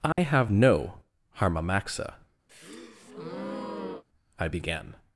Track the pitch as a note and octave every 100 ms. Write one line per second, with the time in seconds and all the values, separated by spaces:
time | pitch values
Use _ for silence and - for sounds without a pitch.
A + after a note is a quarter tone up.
0 | D3+ E3 D#3+ C#3+ A#2 G2+ B2+ E2+ B1+ -
1 | _ _ _ - F#2+ D#2+ E2+ G2 - -
2 | - - _ _ _ - - - - -
3 | - - - - - C5 B4+ - - -
4 | _ _ _ - E2 E2+ E2 D#2+ - -
5 | _